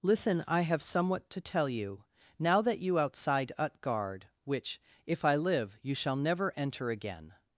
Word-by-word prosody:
Listen, 200 Hz, -3 st, +3 dB
I 170 Hz, +2 st, +4 dB
have 165 Hz, -3 st, +2 dB
somewhat 185 Hz, +3 st, 0 dB
to 190 Hz, -, -7 dB
tell 165 Hz, -4 st, 0 dB
you, 105 Hz, -5 st, -5 dB, 0.3 s
now 175 Hz, +5 st, +6 dB
that 235 Hz, -1 st, +1 dB
you 185 Hz, -2 st, +1 dB
outside 140 Hz, -2 st, +1 dB
Utgard, 105 Hz, -10 st, -3 dB, 0.2 s
which, 140 Hz, -3 st, -3 dB, 0.3 s
if 165 Hz, 0 st, -2 dB
I 145 Hz, -1 st, +7 dB
live, 145 Hz, -, +1 dB
you 140 Hz, +3 st, -3 dB
shall 135 Hz, 0 st, 0 dB
never 175 Hz, +7 st, +1 dB
enter 135 Hz, -4 st, -3 dB
again. 100 Hz, -8 st, -6 dB
145 Hz, 165 wpm, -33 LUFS, 120-175 Hz, 0.3 s, I